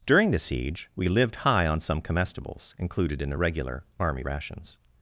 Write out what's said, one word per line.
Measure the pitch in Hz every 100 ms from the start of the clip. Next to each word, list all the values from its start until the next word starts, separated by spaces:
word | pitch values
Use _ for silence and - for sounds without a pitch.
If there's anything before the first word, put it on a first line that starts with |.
| -
During | 160 220
the | 101
siege | - 65 65 82 -
we | - 90
lived | 101 123 -
high | 143 107 82
on | 78
some | - 78
comestibles | - 85 92 - - - - -
included | 90 - 85 73
in | 71
the | 71
regular | 85 80 64 64 - -
army | 87 65
rations. | 69 71 - - 85 - _ _